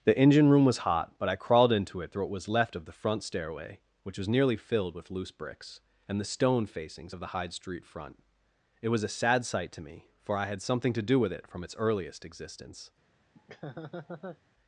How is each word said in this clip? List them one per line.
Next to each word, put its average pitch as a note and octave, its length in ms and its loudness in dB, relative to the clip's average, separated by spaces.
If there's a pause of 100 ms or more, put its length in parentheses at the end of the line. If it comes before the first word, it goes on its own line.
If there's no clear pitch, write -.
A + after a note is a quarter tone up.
The G#2+ 140 4
engine C#3+ 320 8
room C#3+ 160 8
was B2 140 4
hot, E2+ 400 -2
but G2 100 0
I F#2 60 0
crawled A#2+ 360 6
into G2 300 0
it D#2 100 -10
through G2 120 -4
what D#2+ 80 -4
was F#2+ 160 -8
left A2+ 280 0
of E2 100 -6
the E2 60 -16
front G#2+ 320 -2
stairway, E2 560 -8 (220)
which F#2+ 160 -12
was F#2+ 100 -4
nearly B2 300 2
filled F#2+ 400 -2
with E2+ 160 -14
loose F#2 220 -6
bricks, - 480 -14 (260)
and G2+ 140 -2
the G#2 40 -4
stone B2+ 420 0
facings D#2+ 480 -14
of F2+ 80 -12
the E2+ 80 -10
Hyde F2+ 260 -6
Street - 280 -10
front. - 400 -16 (600)
It A2+ 80 -2
was A2+ 120 0
a G#2 60 -4
sad B2 380 0
sight F2+ 260 -6
to - 80 -14
me, D#2+ 240 -16 (160)
for G#2 160 -4
I G2+ 80 -2
had G2+ 160 -6
something B2+ 320 0
to A2+ 100 -2
do B2+ 160 2
with G2+ 140 2
it - 140 -12
from F2+ 180 -12
its - 140 -16
earliest G#2 460 -2
existence. - 680 -16 (1800)